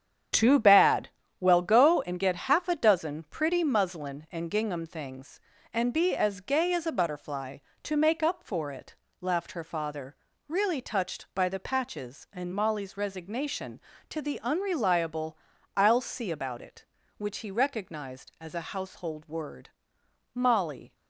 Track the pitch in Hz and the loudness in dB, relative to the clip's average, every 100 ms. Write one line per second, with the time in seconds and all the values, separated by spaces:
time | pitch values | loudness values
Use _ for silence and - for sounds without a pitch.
0 | _ _ _ - 233 277 208 196 156 127 | _ _ _ 2 4 6 8 8 8 4
1 | - _ _ _ 180 175 180 220 294 339 | -2 _ _ _ 4 4 6 6 6 4
2 | - 180 190 175 - 320 - 320 220 185 | 0 0 0 -2 2 2 2 2 4 4
3 | 156 151 - - 311 349 320 226 190 170 | 0 -8 -10 -2 0 2 2 2 0 -4
4 | 147 139 156 170 165 208 220 170 165 170 | -8 -8 -8 -6 -2 -2 -2 -4 -6 -8
5 | 139 131 - - _ _ _ 220 240 269 | -10 -12 -16 -20 _ _ _ -2 0 2
6 | 370 285 208 190 - 285 349 349 330 240 | 0 2 0 -2 -2 0 2 0 -2 -2
7 | 170 147 - 139 135 139 _ _ - 302 | -2 -2 -6 -6 -8 -12 _ _ -2 2
8 | 311 320 320 - - 180 147 135 - _ | 2 2 0 -2 -6 -4 -4 -8 -14 _
9 | _ _ 185 175 - 180 160 160 151 147 | _ _ -2 -2 -2 -10 -6 -4 -4 -6
10 | 131 _ _ _ - 339 403 294 - 208 | -10 _ _ _ -4 -2 0 -2 -2 -2
11 | 180 - - - 185 190 - 262 240 - | -2 -8 -10 -2 -2 -2 -2 -4 -4 -8
12 | 123 131 - 185 175 190 214 214 196 - | -10 -12 -16 -10 -6 -2 -2 -2 -6 -6
13 | 202 190 175 233 294 - 127 113 - - | -6 -6 -8 -6 -6 -6 -10 -12 -20 -20
14 | _ 311 277 247 233 330 392 330 202 175 | _ -6 -4 -4 -4 -2 -2 0 2 2
15 | 165 156 160 - _ _ _ - 208 240 | 0 -4 -6 -10 _ _ _ 2 4 4
16 | - - 214 151 135 120 117 - _ _ | 0 -8 -4 -4 -4 -6 -12 -20 _ _
17 | _ _ 208 - 214 190 277 226 185 156 | _ _ -6 -6 -6 0 0 -2 -8 -10
18 | 135 131 - _ 160 170 160 196 190 - | -8 -10 -16 _ -8 -8 -6 -6 -6 -6
19 | 170 156 156 160 151 135 131 _ _ _ | -8 -8 -8 -8 -6 -12 -18 _ _ _
20 | _ _ _ 247 247 220 170 127 - _ | _ _ _ 0 2 2 0 -6 -14 _